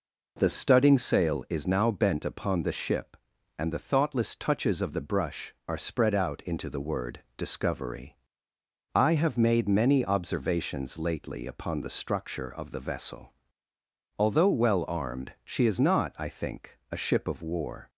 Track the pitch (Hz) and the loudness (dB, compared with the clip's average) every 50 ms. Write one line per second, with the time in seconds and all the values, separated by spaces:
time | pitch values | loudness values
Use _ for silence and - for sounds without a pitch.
0 | _ _ _ _ _ _ _ - 101 92 - - - - 127 127 139 147 139 127 | _ _ _ _ _ _ _ 2 2 2 2 0 4 6 6 8 8 8 6 6
1 | - - - 101 87 80 76 69 - _ 87 78 71 92 95 98 107 120 104 - | 4 2 2 4 4 2 0 -2 -2 _ -4 -2 0 2 2 2 2 0 2 2
2 | 107 98 82 73 - 78 65 - - 101 95 87 78 85 80 - - - 104 67 | 2 2 2 0 -2 -6 -8 -4 -2 0 0 0 0 -2 -4 -4 -2 -2 -2 -2
3 | - _ - _ _ _ _ _ _ _ _ - 80 82 78 76 - - - 135 | -2 _ -20 _ _ _ _ _ _ _ _ -4 -4 -2 -4 -4 -4 0 0 0
4 | 143 - - 123 110 - - _ - - 147 - - 123 92 82 98 80 73 85 | 0 0 -2 -4 -2 -4 -6 _ -2 -2 -2 0 0 -2 0 0 -2 -2 -2 -6
5 | 71 - 101 98 87 76 - - - - _ _ _ - 82 80 - - - - | -4 0 0 0 0 -2 -6 -12 -14 -14 _ _ _ -8 -6 -6 -6 -6 0 2
6 | 113 110 98 101 92 78 71 - - 90 85 80 - 71 69 71 71 76 76 65 | 2 2 2 2 0 -2 -4 -6 -4 -4 -4 -4 -4 -4 -4 -4 -4 -2 -2 -2
7 | 62 60 60 - _ _ _ - 87 - - - - 90 82 - 69 62 60 62 | -4 -6 -8 -12 _ _ _ -8 -6 -6 -4 -2 -2 -2 -2 -2 -6 -8 -8 -8
8 | 64 67 _ _ _ _ _ _ _ _ _ _ _ _ _ _ _ _ _ 98 | -12 -16 _ _ _ _ _ _ _ _ _ _ _ _ _ _ _ _ _ 2
9 | 123 151 170 147 165 151 113 120 113 117 117 117 104 104 98 104 117 131 143 135 | 4 4 4 2 2 0 2 4 4 4 4 4 4 4 4 4 4 4 4 4
10 | - - 101 98 87 - 95 76 67 92 87 85 - - - 69 67 65 - 80 | 4 2 0 0 0 -2 -4 -2 0 0 0 0 -2 -4 -4 -4 -6 -6 -6 -4
11 | 80 85 85 78 - - - 60 60 64 - - - 92 80 76 65 65 - - | -2 -2 -2 -2 -6 -8 -8 -8 -8 -10 -10 -6 -6 -4 -4 -2 -4 -4 -8 -8
12 | - - 107 95 - - - - 65 64 - - 78 71 67 67 67 76 69 64 | -4 -4 -4 -4 -4 -8 -8 -8 -8 -8 -8 -10 -10 -8 -8 -6 -6 -6 -6 -6
13 | - - - 53 - - _ _ _ _ _ _ _ _ _ _ _ _ _ _ | -8 -10 -10 -12 -16 -20 _ _ _ _ _ _ _ _ _ _ _ _ _ _
14 | _ _ _ - 107 110 104 147 180 202 170 117 117 113 101 90 78 - 85 85 | _ _ _ 0 0 2 4 4 4 4 4 4 4 4 4 2 0 0 -2 -2
15 | 71 64 62 64 65 - - _ _ - - - 123 113 98 95 131 165 190 151 | -2 -4 -4 -6 -8 -10 -12 _ _ -8 0 2 2 2 4 4 2 4 4 2
16 | 92 71 _ - 78 76 - - 82 67 55 - - - - _ _ _ - - | 0 -2 _ -6 -8 -8 -4 -4 -6 -6 -6 -8 -14 -20 -20 _ _ _ -8 -6
17 | - - 131 110 - - 76 - 85 80 85 85 76 62 58 55 - _ _ | 0 0 0 0 2 -2 -4 -4 -4 -4 -4 -2 -4 -4 -6 -12 -16 _ _